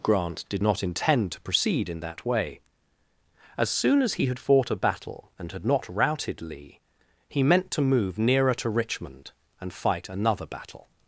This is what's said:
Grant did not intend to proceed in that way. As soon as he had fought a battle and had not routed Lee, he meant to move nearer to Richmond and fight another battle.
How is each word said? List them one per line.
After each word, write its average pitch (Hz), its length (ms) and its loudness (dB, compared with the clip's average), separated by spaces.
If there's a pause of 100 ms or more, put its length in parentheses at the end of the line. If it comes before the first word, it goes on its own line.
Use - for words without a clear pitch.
Grant 90 460 0
did 95 140 0
not 101 200 2
intend 101 520 0
to - 80 -16
proceed 120 480 -2
in 82 120 -6
that 82 240 -10
way. 104 360 -2 (960)
As 120 120 0
soon 277 320 2
as 240 140 0
he 143 120 0
had 123 120 -2
fought 135 320 4
a 104 60 0
battle - 600 -4
and 85 140 -8
had 92 140 -10
not 135 240 0
routed 117 520 -2
Lee, 71 400 -12 (480)
he 139 140 0
meant 135 300 4
to - 80 0
move 117 360 2
nearer 127 380 4
to - 140 -4
Richmond 90 640 -4 (280)
and 92 120 -6
fight 90 360 -2
another 98 380 0
battle. - 420 -12 (180)